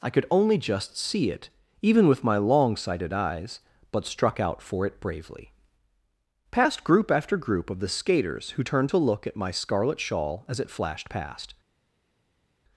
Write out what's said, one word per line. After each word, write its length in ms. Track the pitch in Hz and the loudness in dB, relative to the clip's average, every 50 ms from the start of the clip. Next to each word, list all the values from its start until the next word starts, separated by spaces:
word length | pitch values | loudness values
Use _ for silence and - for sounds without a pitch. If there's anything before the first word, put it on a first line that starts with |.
I 80 | - 123 | -6 0
could 160 | - 135 131 - | 0 0 2 4
only 260 | 170 190 208 220 220 | 2 4 4 4 2
just 400 | 170 - - 101 98 - - - | 2 2 -2 -2 -2 -2 -8 -10
see 320 | - - - - 208 143 98 | -8 -6 -4 -2 0 0 0
it, 200 | 78 - - - _ _ _ _ _ _ | -2 -6 -12 -20 _ _ _ _ _ _
even 260 | - 208 220 233 202 | 2 6 6 8 8
with 160 | 151 131 - - | 8 6 4 2
my 140 | 117 107 | 2 2
long 380 | 101 101 107 135 151 139 120 104 | 2 4 4 4 4 4 2 0
sighted 380 | - - - 87 87 90 78 92 | -2 -4 -6 -4 -4 -4 -4 -2
eyes, 460 | 101 101 80 85 82 87 - - - _ _ _ _ _ _ | -2 -2 -2 -4 -6 -8 -12 -14 -18 _ _ _ _ _ _
but 140 | - 107 - | -4 -4 -4
struck 340 | - - - - 95 - - | -4 -2 0 0 0 2 0
out 220 | 104 85 - - | -2 -2 -4 -6
for 240 | - - 104 92 98 | -10 -6 -4 -2 -2
it 140 | 101 - - | -4 -4 -6
bravely. 540 | - 98 82 78 76 - - - - - _ _ _ _ _ _ _ _ _ _ _ _ _ _ _ _ _ _ _ _ | -6 -6 -6 -6 -12 -14 -16 -18 -18 -20 _ _ _ _ _ _ _ _ _ _ _ _ _ _ _ _ _ _ _ _
Past 340 | - 247 254 311 - - - | 2 2 2 2 0 -2 2
group 280 | - 165 214 208 - | 4 4 4 6 2
after 260 | 147 147 - - 202 | 0 0 0 -2 -4
group 320 | 180 - - 104 87 - - | -4 0 0 0 0 0 -4
of 100 | 101 92 | -6 -6
the 100 | 101 92 | -4 -4
skaters 640 | - - - - 185 156 101 82 67 - - - | -4 -4 0 2 2 2 2 -2 -4 -6 -10 -8
who 120 | - - | -6 -6
turned 300 | 123 - 147 131 135 139 | -4 0 0 0 0 2
to 80 | - | 2
look 300 | 185 151 120 104 - - | 2 2 2 0 -2 -4
at 80 | - - | -10 -6
my 160 | 107 95 92 | -6 -6 -4
scarlet 480 | 90 - - - 110 98 107 139 160 - | -4 -6 -4 -2 0 0 0 0 -2 -4
shawl 460 | - - 110 87 76 73 78 104 - | -6 -4 -2 -2 -2 -4 -6 -8 -8
as 120 | - 127 113 | -8 -6 -6
it 120 | - - | -6 -8
flashed 400 | - - 98 80 76 - - - | -6 -6 -6 -6 -6 -10 -12 -8
past. 460 | - 101 76 71 - - - - - _ _ _ _ _ _ _ _ _ _ _ _ _ _ _ _ _ _ _ _ _ _ _ _ | -8 -8 -8 -8 -12 -14 -16 -18 -18 _ _ _ _ _ _ _ _ _ _ _ _ _ _ _ _ _ _ _ _ _ _ _ _